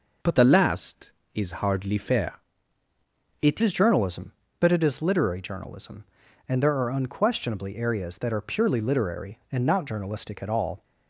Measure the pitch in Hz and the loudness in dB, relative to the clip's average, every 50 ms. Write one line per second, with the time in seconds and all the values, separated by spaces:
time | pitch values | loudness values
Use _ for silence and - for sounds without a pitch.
0 | _ _ _ _ _ 170 160 - 123 123 156 190 180 107 85 - - - - _ | _ _ _ _ _ 2 6 6 8 8 8 6 6 4 0 -2 -6 -8 -10 _
1 | - - _ _ _ _ _ 107 101 92 - - - 101 98 95 92 98 104 104 | -18 -20 _ _ _ _ _ -4 -4 -4 -4 -2 0 0 0 0 -2 -4 -4 -6
2 | - - 127 113 87 - - - _ _ _ _ _ _ _ _ _ _ _ _ | -2 0 0 0 0 -2 -8 -14 _ _ _ _ _ _ _ _ _ _ _ _
3 | _ _ _ _ _ _ _ _ - 147 147 - 226 208 - - 202 233 202 123 | _ _ _ _ _ _ _ _ 2 2 2 4 0 0 2 4 4 4 4 4
4 | 101 92 - - 95 92 _ _ _ _ _ _ 165 170 175 165 160 147 135 - | 2 0 -2 -6 -10 -12 _ _ _ _ _ _ 2 2 4 4 2 0 0 0
5 | 151 175 196 185 131 95 90 95 92 - 101 92 92 - - 95 - - 101 101 | -2 0 2 2 2 0 -2 -4 -8 -10 -10 -10 -10 -12 -12 -14 -14 -14 -14 -18
6 | - _ _ _ _ _ _ _ _ - 131 127 135 151 147 135 123 120 131 135 | -18 _ _ _ _ _ _ _ _ -2 -2 2 2 2 2 2 -2 -2 -2 -2
7 | 131 127 - - 202 233 233 - - 120 110 87 98 98 - 104 117 120 117 104 | -4 -4 -2 0 0 0 0 -2 -4 -4 -4 -4 -6 -8 -6 -2 -2 -2 0 -2
8 | 90 85 - - - 117 110 107 - - - - 226 214 139 117 107 117 143 139 | -2 -6 -6 -4 -4 -2 -2 -4 -4 -4 -2 0 2 2 2 0 0 0 0 0
9 | 107 90 87 87 82 95 104 _ _ _ - 123 123 139 180 196 151 - 110 104 | 0 0 -2 -6 -8 -10 -12 _ _ _ -2 0 2 2 0 0 -2 -4 -6 -6
10 | 98 98 107 104 - - 101 - 104 98 110 113 92 82 87 - _ _ _ _ | -4 -6 -6 -6 -8 -10 -8 -8 -6 -2 -2 -2 -2 -2 -6 -10 _ _ _ _
11 | _ | _